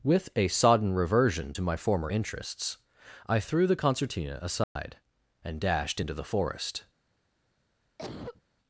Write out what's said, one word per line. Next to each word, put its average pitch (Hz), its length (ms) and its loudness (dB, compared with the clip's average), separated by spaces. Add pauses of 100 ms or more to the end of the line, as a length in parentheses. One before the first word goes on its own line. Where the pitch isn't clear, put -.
With 165 320 2
a 101 120 4
sodden 110 460 4
reversion 90 600 2
to 82 100 -8
my 87 140 0
former 85 340 0
interests - 680 -6 (520)
I 110 120 2
threw 165 260 2
the 180 100 4
concertina 98 640 -2
aside, - 560 -6 (440)
and 82 160 -6
dashed 80 440 0
into 78 140 -4
the 76 100 -6
forest. - 600 -4 (1900)